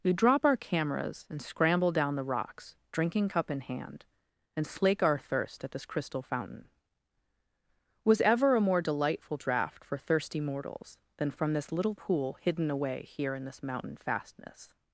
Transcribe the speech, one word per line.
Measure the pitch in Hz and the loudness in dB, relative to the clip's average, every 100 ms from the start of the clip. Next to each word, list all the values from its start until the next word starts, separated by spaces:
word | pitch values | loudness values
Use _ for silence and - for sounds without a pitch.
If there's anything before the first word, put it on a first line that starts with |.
We | 185 | 2
drop | 180 233 277 | 4 6 6
our | 294 262 | 4 2
cameras | - 170 151 139 147 156 - | 0 0 0 -2 -4 -8 -12
and | 151 | -12
scramble | - - 160 180 180 | -10 2 4 4 4
down | 160 143 | 2 0
the | 143 | -2
rocks, | 135 123 - - - _ _ | -2 -4 -4 -10 -20 _ _
drinking | - 170 208 196 | -2 0 0 0
cup | 170 - | 0 -2
in | 139 | -6
hand, | - 127 131 - - _ _ _ _ | -6 -8 -8 -14 -20 _ _ _ _
and | - 151 | -6 -6
slake | - 190 202 | 0 2 4
our | 170 147 | 2 2
thirst | - 135 - - | -2 -4 -4 -8
at | 139 | -8
this | 139 - | -8 -6
crystal | 151 - 131 | -6 -4 -8
fountain. | - 127 98 - - _ _ _ _ _ _ _ _ _ _ _ _ _ | -6 -6 -6 -12 -18 _ _ _ _ _ _ _ _ _ _ _ _ _
Was | 214 220 | 4 4
ever | - 233 277 | 6 4 4
a | 240 | 4
more | 196 180 | 4 2
delightful | 165 147 147 165 - 147 | 2 0 0 -2 -6 -6
draught | - 123 82 - | -2 0 -2 -6
for | - 143 | -10 -10
thirsty | - 160 - 151 | 0 0 0 -4
mortals | 147 139 - - - - _ _ | -4 -4 -8 -12 -16 -20 _ _
than | 143 | -4
from | - 156 | -2 0
this | 151 - | 0 -2
little | 165 214 | -2 -2
pool | 208 - 165 135 - | -4 -2 -2 -2 -2
hidden | 175 170 156 | -2 0 -2
away | 139 139 127 | 0 -2 -4
here | - - 135 | -10 -4 -4
in | 135 | -4
this | 131 - | -8 -10
mountain | 135 127 - | -8 -6 -8
fastness? | 143 - 113 - - - - - _ _ | -8 -4 -4 -6 -18 -18 -18 -20 _ _